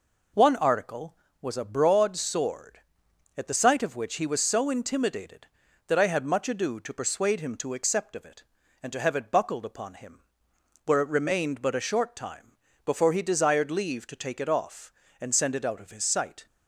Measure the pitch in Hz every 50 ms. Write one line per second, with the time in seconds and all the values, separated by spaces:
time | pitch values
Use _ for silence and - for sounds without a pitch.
0 | _ _ _ _ _ _ _ 202 240 294 269 - 165 139 123 107 - - 120 120
1 | 151 165 _ _ _ _ _ _ - 131 117 123 113 107 107 135 151 165 190 208
2 | 214 208 185 170 - - - 170 143 107 82 - 71 - - - _ _ _ _
3 | _ _ _ _ _ _ _ - - - 135 - - 240 285 285 233 170 - 123
4 | 113 110 - - 165 147 147 143 - - - 220 269 285 269 247 233 - 269 277
5 | 254 202 - 104 92 - - - - _ _ _ _ _ _ _ _ - 165 175
6 | 196 190 170 151 131 143 170 202 - - 233 190 196 147 117 110 _ - - -
7 | 123 - - - 190 202 214 190 156 135 117 - - 135 127 127 - - - 214
8 | - _ - 104 - 82 76 - _ _ _ _ _ _ _ _ - 131 131 127
9 | 123 165 139 139 113 - - 185 208 - 170 123 110 107 _ - 107 98 92 -
10 | 127 - 127 _ _ _ _ _ _ _ _ _ _ _ _ _ _ - 151 143
11 | 143 143 156 147 147 156 185 185 165 147 139 123 127 135 120 127 - - 208 233
12 | 233 233 _ - 123 95 80 - - _ _ _ _ _ _ _ _ - 139 -
13 | 165 165 160 196 196 185 185 151 160 151 151 151 151 139 156 190 202 175 131 117
14 | - - - _ - 135 123 - 139 147 160 127 - - - - - - _ _
15 | _ _ _ _ 127 127 123 - 151 135 131 135 127 123 107 101 101 - - 110
16 | - - - 190 135 - - - - _ _ _ _